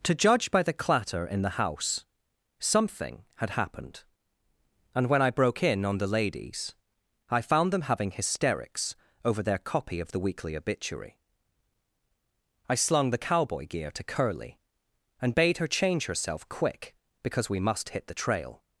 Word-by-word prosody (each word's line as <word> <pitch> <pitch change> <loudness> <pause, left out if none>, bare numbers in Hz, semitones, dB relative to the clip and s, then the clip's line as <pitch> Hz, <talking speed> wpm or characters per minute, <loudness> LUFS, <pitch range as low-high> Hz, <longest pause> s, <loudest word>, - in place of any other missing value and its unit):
To 175 - +4
judge 220 - +6
by 190 -2 +5
the 165 -1 0
clatter 95 - 0
in 100 +1 -2
the 100 -2 -1
house, - - -1 0.5
something 205 - +1
had - - -4
happened, - - -5 0.9
and 125 0 +3
when 140 0 +5
I 130 - +6
broke 125 -1 +2
in 100 0 +3
on 100 0 0
the 100 - 0
ladies, 105 -1 -2 0.6
I 120 0 +3
found 155 +9 +3
them 195 -3 +1
having 120 -7 0
hysterics - - 0 0.3
over 110 -2 +1
their 100 -3 +1
copy 90 -2 -3
of 85 -1 -7
the 95 - -2
Weekly 85 -4 -4
Obituary. 75 - -6 1.5
I 125 - +2
slung 140 +1 +4
the 120 - 0
cowboy 165 -3 0
gear 80 -3 -7
to - - -8
Curly, - - -2 0.6
and 125 -2 0
bade 170 +2 +5
her 165 - 0
change 180 -4 +2
herself - - -3
quick - - -3 0.3
because - - -1
we 100 -1 -2
must 105 +1 0
hit - - -7
the - - -11
trail. - - -3
120 Hz, 160 wpm, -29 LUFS, 100-160 Hz, 1.5 s, judge